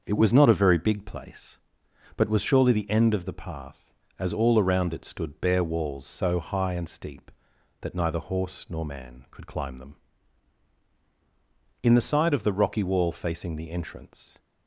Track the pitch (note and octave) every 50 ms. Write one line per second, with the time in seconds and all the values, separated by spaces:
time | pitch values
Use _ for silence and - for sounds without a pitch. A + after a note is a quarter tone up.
0 | _ - G#2 G2+ A2 G#2 A2 C3+ D3 B2+ G#2 E2+ G2+ F#2+ F2+ E2 - A2 G#2+ G#2
1 | - - - C#2 C2 - - - - - - _ _ _ _ _ _ _ _ _
2 | _ - - - A2 G2 G#2+ G#2 - - C3+ C3 C3 B2 A2+ G#2+ G2+ - G#2+ A2
3 | A#2 A2+ G#2+ F#2+ F2+ F#2 E2+ - - F#2 D#2+ C#2 C2+ C#2 - - - _ _ _
4 | _ _ _ - F#2 F2+ F2 F#2+ A2+ A#2+ A#2 A2 F#2+ F#2 F#2 F#2 F2+ F2 D#2+ -
5 | - - - - E2+ D2 C#2+ _ - F2+ F2+ F2+ F2 D#2+ E2 E2 D#2 D2 C#2 C#2
6 | C#2 - - - G2+ F2+ F2+ F2 D#2+ - G2+ F#2+ F#2+ F#2 F2+ F2 E2+ - - -
7 | - D#2 C#2+ C#2 _ - - _ _ _ _ _ _ _ _ _ - D#2 - F2+
8 | E2+ E2 D2+ E2 - - F#2+ F#2 F#2 F2+ - - - - E2+ D#2+ D#2+ D2+ C#2+ C2+
9 | B1+ B1 B1 B1+ B1 _ - - - - - D2+ C#2+ C2+ B1+ B1+ C2 C#2+ D2 _
10 | _ _ _ _ _ _ _ _ _ _ _ _ _ _ _ _ _ _ _ _
11 | _ _ _ _ _ _ _ _ _ _ _ _ _ _ _ _ - A#2+ A#2+ A#2+
12 | - - - D3 D#3+ E3+ D3 A#2 - G#2+ F#2+ F#2+ G#2 F#2 - A2 G2 F2+ F#2+ F#2
13 | F2 E2+ D#2+ - - E2+ E2 - - F2 D#2+ D#2 E2 D#2+ E2+ F2+ E2 - - C2+
14 | B1+ - - - - - - _ _ _ _ _ _